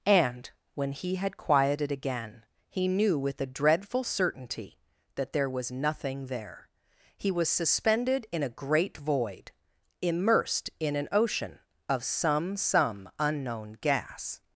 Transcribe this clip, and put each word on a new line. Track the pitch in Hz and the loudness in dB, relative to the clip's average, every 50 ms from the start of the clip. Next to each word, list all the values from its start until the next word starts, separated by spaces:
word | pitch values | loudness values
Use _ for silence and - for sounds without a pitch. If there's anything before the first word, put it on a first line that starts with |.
| _ | _
And, | 123 120 180 143 123 120 123 123 - _ _ _ _ _ | 6 6 6 4 2 -2 -6 -14 -16 _ _ _ _ _
when | 147 139 139 143 | -4 -2 -2 -2
he | - - 180 185 | -4 -4 -4 -2
had | 180 196 196 - | -2 -2 -4 -6
quieted | - - - 151 139 139 139 147 147 151 139 | -6 2 4 4 6 6 4 2 0 0 -2
again, | 143 135 - 135 127 120 113 107 110 113 - _ _ _ _ _ | -2 -2 -2 -4 -2 -2 -6 -8 -12 -18 -20 _ _ _ _ _
he | - 190 185 | -4 -2 0
knew | 185 185 196 214 214 170 143 | 2 2 4 4 4 2 2
with | 135 139 135 - | 0 -2 -2 -2
a | 139 | -6
dreadful | 131 131 - 143 151 160 190 202 - - 254 247 | -6 -2 2 4 4 4 4 0 -4 -4 -4 -2
certainty | - - - 190 170 - 135 127 117 - - 101 90 _ _ _ _ _ _ _ _ _ | -2 0 0 0 0 0 -6 -10 -10 -8 -10 -10 -10 _ _ _ _ _ _ _ _ _
that | - 135 - - | -6 -4 -2 0
there | 147 139 135 | 0 0 0
was | 131 127 120 - | -2 -4 -4 -4
nothing | 127 131 139 151 147 - - 135 135 139 135 | -4 0 0 -2 -2 -2 -4 -4 -4 -4 -6
there; | 127 131 117 107 92 - - - _ _ _ _ _ _ _ _ _ _ | -6 -6 -8 -8 -10 -16 -18 -20 _ _ _ _ _ _ _ _ _ _
he | _ - 196 | _ -2 0
was | 180 175 170 - | 2 2 0 0
suspended | - - 170 - - - - 220 220 233 247 262 262 269 226 - | 0 0 0 0 0 2 4 2 2 4 2 0 0 0 -2 -4
in | - 160 | -2 -2
a | 147 123 | -2 -2
great | 117 - 143 135 151 156 185 - - | -4 -8 -2 2 4 2 2 0 -6
void | - 143 151 147 135 120 104 95 - - - _ _ _ _ _ _ _ _ _ _ | -6 -2 0 0 2 0 -2 -4 -12 -16 -20 _ _ _ _ _ _ _ _ _ _
immersed | - 175 165 170 190 220 226 160 - - - - - - _ _ | -2 0 0 2 2 4 4 4 2 0 -4 -6 -6 -8 _ _
in | 160 147 147 | -2 0 0
an | 143 147 - | -2 -2 0
ocean | - 208 233 220 - - 117 92 - - _ _ _ _ _ | 2 2 2 2 0 -4 -6 -8 -10 -16 _ _ _ _ _
of | - 135 123 - | -2 -2 -2 -2
some | - - - - 160 147 151 165 185 202 | -4 -4 0 0 2 2 2 0 -2 -4
some | 196 - - - 175 147 120 104 101 95 - _ - | -2 -2 2 4 4 4 2 -2 -6 -12 -16 _ -2
unknown | 151 147 156 147 135 127 117 110 107 107 110 | 0 0 0 0 -2 -4 -4 -6 -6 -10 -12
gas. | - - 147 139 120 - - - - - - - - _ _ _ _ | -2 0 0 0 0 -2 -6 -14 -12 -10 -10 -12 -12 _ _ _ _